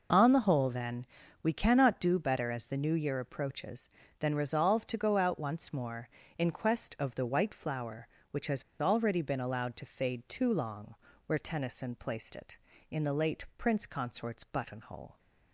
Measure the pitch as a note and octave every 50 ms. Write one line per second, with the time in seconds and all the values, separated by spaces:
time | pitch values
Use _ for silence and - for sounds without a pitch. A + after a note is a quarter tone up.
0 | _ _ E3 F#3 A3 B3 C4 C4+ G#3+ G3+ E3 C#3+ C3 C3 A#2+ B2 A#2+ A#2+ A#2+ A#2+
1 | B2 _ - - - - - _ - D#3 D#3+ - - A3 B3 B3+ C4+ A#3+ - -
2 | - F3 F3+ F3+ D3+ C#3 C3 B2+ B2 A#2+ A#2+ A#2 - - C#3 C#3 C#3+ D#3 E3 E3
3 | D3+ D3 C3+ B2+ B2 _ - - C#3+ C#3 - - - - G#2 - - - _ -
4 | - - _ _ - D3+ D3+ D3 D3 C#3+ - D3+ D#3+ F#3 G#3+ A#3 - - - G#3+
5 | - G#3+ G#3 G3 F#3 F3+ - - D3+ C#3 D3+ E3 - - - C3+ B2 A#2 A#2 A#2
6 | A#2 - _ - - - _ - E3+ E3+ D#3 - - A3 A#3 A#3 - - - -
7 | C#3+ C3 - - B2+ A#2 C3 D3 G3+ G#3 - - - D#3 C#3 B2+ A#2+ A#2 A2 A2+
8 | A#2+ _ _ - _ _ - C#3+ - - C#3+ C3 - _ _ - C#3+ E3 G#3+ A#3
9 | A3+ G#3+ F#3 F3 D3+ C3 C#3 C3 B2 B2+ B2+ B2+ B2 B2 A#2 - C3+ - - -
10 | C3 B2+ B2+ A#2+ - _ - - B3+ B3 A3+ E3 B2 A2+ G#2+ G#2 G#2 - G#2+ _
11 | _ - - - _ - D#3+ C#3+ - - D#3 D3+ C3+ A#2+ - - C3+ B2 A#2+ _
12 | - C#3 A#2 A2+ - - - - - - - - _ _ - - _ _ - D#3
13 | D3+ D3 C#3+ D3 D#3 D#3+ - - - - _ - - A#3 A3+ G#3 - - - D3
14 | B2 A#2+ - - - A#2+ A#2 - - _ - C#3 A#2 - G#2 A2 - - F2+ -
15 | - - - _ _ _ _ _ _ _